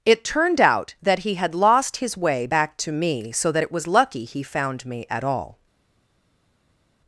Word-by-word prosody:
It 225 Hz, 0 st, +5 dB
turned 330 Hz, +3 st, +1 dB
out -, -, +4 dB
that 190 Hz, -2 st, +2 dB
he 205 Hz, +1 st, -3 dB
had 175 Hz, -2 st, -3 dB
lost 220 Hz, +9 st, +4 dB
his 250 Hz, -4 st, -4 dB
way 150 Hz, -10 st, -1 dB
back 155 Hz, +2 st, 0 dB
to 160 Hz, -, -4 dB
me, 150 Hz, -8 st, -3 dB
so 165 Hz, +8 st, 0 dB
that 160 Hz, 0 st, 0 dB
it -, -, -4 dB
was 170 Hz, 0 st, -5 dB
lucky 255 Hz, -, +2 dB
he 140 Hz, +4 st, -9 dB
found 135 Hz, -3 st, -5 dB
me 120 Hz, -2 st, -10 dB
at 115 Hz, -, -5 dB
all. 135 Hz, -2 st, -5 dB
160 Hz, 185 wpm, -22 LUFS, 135-200 Hz, -, It